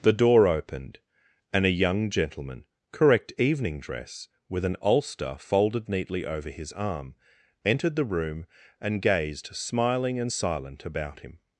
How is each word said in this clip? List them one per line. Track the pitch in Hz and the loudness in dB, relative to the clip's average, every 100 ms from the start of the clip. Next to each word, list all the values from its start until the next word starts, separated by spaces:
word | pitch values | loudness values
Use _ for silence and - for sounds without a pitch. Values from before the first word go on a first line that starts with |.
The | 110 | 4
door | 107 120 120 95 | 6 8 8 8
opened | 80 - 65 67 - _ _ _ _ _ | 4 -4 -12 -12 -18 _ _ _ _ _
and | 98 | 2
a | 95 | 2
young | 90 90 98 107 | 4 2 2 -2
gentleman | 101 78 - 67 62 - _ _ | -2 -2 -6 -12 -14 -18 _ _
correct | - 151 117 - - | 2 4 4 0 -2
evening | 127 151 107 73 | 0 0 -2 -4
dress, | - 62 - - - _ _ | -8 -10 -10 -16 -18 _ _
with | 90 | -2
an | 92 92 | -2 0
ulster | 104 127 - - 67 67 | 2 2 0 -8 -8 -8
folded | - 98 107 117 110 | -2 2 2 -2 -4
neatly | 95 - 92 | -4 -2 -6
over | 73 78 76 | -4 -6 -8
his | 78 76 | -10 -12
arm, | 85 104 78 67 - _ _ _ _ | -6 -6 -6 -10 -18 _ _ _ _
entered | 98 135 170 | 0 2 0
the | 151 | -2
room | 127 87 80 80 80 _ - _ | -2 -2 -2 -6 -12 _ -20 _
and | 104 104 | -4 0
gazed, | 107 92 78 73 - | 2 2 0 -6 -12
smiling | - - 117 120 127 127 127 | -12 -6 0 0 0 -2 -4
and | 120 | -4
silent, | - 92 78 67 69 | -2 -2 -4 -6 -12
about | 87 78 73 - | -8 -6 -8 -10
him. | 69 67 _ | -18 -20 _